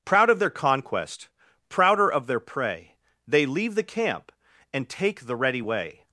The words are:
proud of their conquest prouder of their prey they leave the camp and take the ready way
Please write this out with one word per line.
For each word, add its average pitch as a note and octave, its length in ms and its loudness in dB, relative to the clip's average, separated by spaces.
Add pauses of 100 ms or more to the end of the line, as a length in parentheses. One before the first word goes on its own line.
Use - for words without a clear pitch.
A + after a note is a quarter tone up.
proud A3 260 4
of G#3 80 2
their F#3+ 100 0
conquest C3+ 800 -2 (400)
prouder G3 420 4
of C3+ 140 -2
their B2 140 -2
prey G#2 560 -6 (320)
they D3 180 2
leave G3+ 300 -4
the G#3+ 80 0
camp F3 480 -6 (420)
and C3+ 160 -6
take G3 380 -6
the B2 80 -4
ready B2+ 260 -2
way G#2+ 540 -6